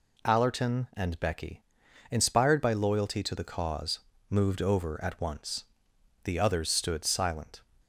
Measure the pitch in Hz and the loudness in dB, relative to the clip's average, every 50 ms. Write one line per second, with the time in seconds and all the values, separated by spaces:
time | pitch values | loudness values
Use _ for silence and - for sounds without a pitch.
0 | _ _ _ _ _ 113 110 113 120 127 - - 127 120 120 123 123 - - - | _ _ _ _ _ 4 4 6 4 2 2 0 -2 0 0 -2 -4 -6 -4 -4
1 | 92 87 82 - - 80 78 - 82 80 85 - _ _ _ _ _ _ - - | -2 -2 -2 -2 -4 -4 -4 -6 -10 -12 -12 -16 _ _ _ _ _ _ -20 -20
2 | - - 123 113 - - - 120 127 143 156 147 - 117 110 104 104 101 104 104 | -10 -4 0 0 0 4 4 4 6 6 4 4 4 0 2 2 2 2 2 2
3 | 104 98 - 104 98 - 95 - 85 - - - 85 80 76 - 78 - - - | 0 0 -2 -4 -4 -4 -6 -6 -8 -8 -4 -4 -2 -2 -2 -4 -4 -6 -8 -8
4 | _ _ _ _ _ _ 101 101 101 98 92 - 92 95 101 95 85 80 78 78 | _ _ _ _ _ _ 2 2 2 2 0 0 0 2 2 2 0 -4 -6 -6
5 | 85 90 - - 85 80 73 71 - - - - - _ _ _ _ _ _ _ | -6 -8 -6 -4 -6 -6 -6 -8 -10 -8 -8 -8 -10 _ _ _ _ _ _ _
6 | _ _ _ _ _ 98 87 82 101 107 92 82 78 - - - - 87 82 76 | _ _ _ _ _ -4 0 2 2 2 2 0 0 0 -2 -2 0 -2 -4 -2
7 | - - - - 95 87 80 78 73 - - - _ _ _ _ _ | -2 -2 -2 0 0 -2 -2 -4 -10 -16 -20 -20 _ _ _ _ _